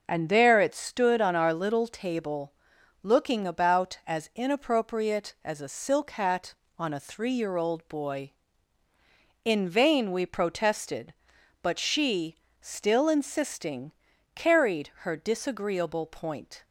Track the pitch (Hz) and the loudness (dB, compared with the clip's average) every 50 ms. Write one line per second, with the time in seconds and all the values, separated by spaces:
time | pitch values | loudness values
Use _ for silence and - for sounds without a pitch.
0 | _ - 175 170 165 156 196 220 240 240 233 208 185 151 - - - - - - | _ -4 -4 -4 -2 2 4 6 8 8 8 6 4 2 0 -8 -14 -10 -2 2
1 | 247 240 240 226 214 185 175 170 160 165 160 160 185 208 226 226 233 226 - - | 2 4 4 4 2 2 2 2 2 2 2 0 -2 0 0 0 -2 -2 -6 -8
2 | - 180 165 165 156 147 151 147 143 143 _ _ _ _ _ _ _ _ _ _ | -6 -4 -4 -4 -4 -6 -8 -8 -8 -12 _ _ _ _ _ _ _ _ _ _
3 | - 190 226 294 - - 254 214 196 180 160 - 175 175 180 180 185 185 - - | 2 4 4 4 4 2 -2 -2 -2 -4 0 2 4 4 4 4 2 0 -8 -16
4 | _ - 160 160 156 - _ - 247 262 285 277 - - 233 226 226 - 233 226 | _ -6 -6 -6 -6 -8 _ -6 -2 -2 -2 -4 -2 0 0 0 0 0 -4 -2
5 | 220 214 214 208 202 - - _ _ - 160 147 147 135 - - - - 277 294 | -2 0 -2 -2 -4 -8 -20 _ _ -10 -8 -8 -10 -12 -10 -10 -2 0 0 0
6 | 285 - - - 202 185 185 180 - - - _ _ _ _ - 165 160 147 139 | 0 -4 -4 -2 0 0 0 0 -4 -12 -20 _ _ _ _ -6 -6 -4 -4 -6
7 | - - - - 220 254 262 240 220 196 185 170 165 170 170 160 _ _ - 151 | -8 -12 -10 -6 -4 -2 -2 -2 -2 -2 -2 0 0 0 -2 -4 _ _ -8 -6
8 | 147 143 139 139 139 139 _ _ _ _ _ _ _ _ _ _ _ _ _ _ | -4 -4 -4 -6 -8 -12 _ _ _ _ _ _ _ _ _ _ _ _ _ _
9 | _ _ _ _ _ _ _ _ _ 226 220 208 190 175 165 220 262 320 311 269 | _ _ _ _ _ _ _ _ _ 0 0 0 0 2 4 4 6 6 4 4
10 | 226 196 180 185 180 - - - 175 170 - - 220 214 214 - - - 151 110 | 0 0 -2 -2 -4 -4 -2 -2 -2 -2 0 0 0 0 0 0 -6 -8 -8 -8
11 | 117 - - _ _ _ _ _ _ _ _ _ - 175 165 - - - - 294 | -10 -12 -20 _ _ _ _ _ _ _ _ _ -4 -4 -2 -2 -2 -2 0 0
12 | 302 262 214 175 160 160 - _ _ _ _ _ _ - - - - 208 220 254 | 0 0 0 0 -2 -4 -10 _ _ _ _ _ _ -14 -14 -4 0 2 4 4
13 | 294 320 311 294 269 - - 320 285 - - - - 160 143 123 131 151 _ _ | 4 4 4 2 0 0 -2 -2 -2 -2 -6 -8 -8 -6 -6 -8 -10 -14 _ _
14 | _ _ _ _ _ _ _ - - 330 339 330 285 214 175 151 143 - _ - | _ _ _ _ _ _ _ -2 2 4 4 4 4 2 0 -4 -6 -10 _ -10
15 | - 185 160 160 _ 214 226 214 - 285 240 208 202 208 196 180 170 160 165 165 | -6 -6 -6 -4 _ -4 -4 -2 -2 -6 -6 -4 -4 -4 -2 -2 -2 -2 -4 -6
16 | 160 156 - - - 160 151 120 - _ - - _ _ | -6 -6 -10 -8 -6 -6 -6 -8 -10 _ -20 -20 _ _